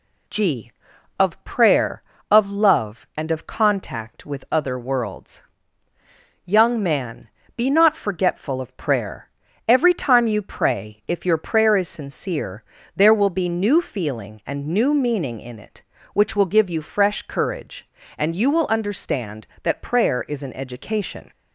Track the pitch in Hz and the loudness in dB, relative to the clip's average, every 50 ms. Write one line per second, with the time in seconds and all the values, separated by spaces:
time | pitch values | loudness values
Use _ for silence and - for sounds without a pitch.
0 | _ _ _ _ _ _ - 208 214 180 139 120 107 - _ _ _ _ - _ | _ _ _ _ _ _ -4 0 0 0 0 -2 -8 -14 _ _ _ _ -20 _
1 | _ _ _ - 196 180 - _ _ - - - 233 214 175 131 110 101 - - | _ _ _ 0 0 0 0 _ _ -10 0 4 4 6 6 4 2 0 -4 -8
2 | _ _ _ _ _ _ 202 214 202 196 202 202 214 202 170 131 110 104 110 - | _ _ _ _ _ _ 4 4 4 4 -2 2 4 4 4 4 0 -4 -10 -16
3 | - _ _ - 160 160 165 156 - - - - 220 208 202 196 - - 151 113 | -20 _ _ -6 -2 -2 -4 -4 -4 -16 -2 0 2 2 2 0 -6 -6 -8 -8
4 | 110 113 _ - - 143 143 135 - _ - 156 143 139 127 127 117 127 135 131 | -8 -10 _ -18 -8 -8 -8 -8 -4 _ -2 -2 0 -2 -6 -6 -4 -4 -2 -2
5 | 117 101 87 67 - - - - _ _ _ _ _ _ _ _ _ _ _ _ | -2 -4 -6 -10 -10 -12 -12 -12 _ _ _ _ _ _ _ _ _ _ _ _
6 | _ _ _ _ _ _ _ _ _ - 185 214 226 240 247 226 202 180 151 139 | _ _ _ _ _ _ _ _ _ 2 4 4 4 4 2 -2 0 0 0 0
7 | 127 117 120 120 120 _ _ _ _ _ _ - 240 269 277 320 330 320 - - | -2 -6 -10 -14 -18 _ _ _ _ _ _ -4 -2 0 2 4 4 2 2 0
8 | - 214 180 - 185 175 - - - - 135 131 131 - _ - - - 139 123 | -6 -6 -2 0 0 0 0 -2 -6 -6 -4 -4 -6 -8 _ -8 -2 0 0 0
9 | 110 95 67 - - _ _ _ _ _ _ _ _ - 240 254 277 359 349 - | 0 -6 -10 -12 -16 _ _ _ _ _ _ _ _ 2 4 6 6 2 2 2
10 | - - 247 240 240 226 214 208 202 - - - 170 143 120 101 104 107 110 _ | 2 4 4 4 4 2 0 -2 -2 -6 -6 0 0 0 0 -2 -6 -12 -16 _
11 | _ - - - - 180 165 160 - - - 220 220 220 214 190 180 - - - | _ -4 -4 -2 2 0 0 0 -2 0 0 2 4 4 2 2 2 0 -4 -4
12 | 143 139 - - - 196 170 147 113 95 92 113 _ _ _ - - - _ - | -6 -10 -8 -8 -6 -4 -2 -4 -4 -4 -8 -12 _ _ _ -20 -20 -16 _ 4
13 | 196 214 220 208 202 196 170 185 180 175 170 175 190 220 285 339 339 - _ 208 | 6 6 6 4 2 0 0 -2 -2 -2 -2 0 2 2 2 2 0 -2 _ -4
14 | 170 147 127 113 101 98 107 107 _ - 139 143 143 147 170 202 240 285 294 294 | -4 -2 -4 -4 -8 -10 -12 -14 _ -8 -6 -6 -4 -2 0 0 2 2 2 0
15 | 254 240 233 202 156 123 117 104 67 120 120 107 110 - _ - _ _ _ _ | 0 0 0 -2 -2 -4 -6 -8 -10 -12 -12 -14 -16 -18 _ -20 _ _ _ _
16 | - - _ 196 208 - - 208 196 165 180 214 208 180 170 160 147 - - - | -20 -4 _ 0 2 2 2 0 0 4 4 2 2 4 -2 -6 -6 -4 0 2
17 | 202 208 202 - - - - 190 151 127 101 73 - - - - _ _ _ _ | 2 2 2 -4 -10 -6 -2 -2 -2 0 -2 -6 -10 -12 -16 -16 _ _ _ _
18 | - - - - 139 165 165 175 226 277 294 330 294 - 220 226 208 208 196 - | -20 -20 -6 -4 -2 -2 0 0 0 2 2 2 0 0 -2 -2 -2 -4 -4 -4
19 | - - 156 131 113 104 107 110 - _ _ - - 175 156 _ - - - 247 | -2 -2 -2 -2 -2 -6 -10 -12 -14 _ _ -6 -4 -4 -4 _ -6 -2 0 2
20 | 220 160 127 127 - - 147 131 143 131 - - 135 127 127 - - - 220 214 | 2 2 0 -2 -4 -4 -6 -6 -6 -8 -8 -8 -8 -8 -10 -12 -6 -4 -4 -4
21 | 185 - - - - - _ _ _ _ | -4 -6 -10 -12 -14 -16 _ _ _ _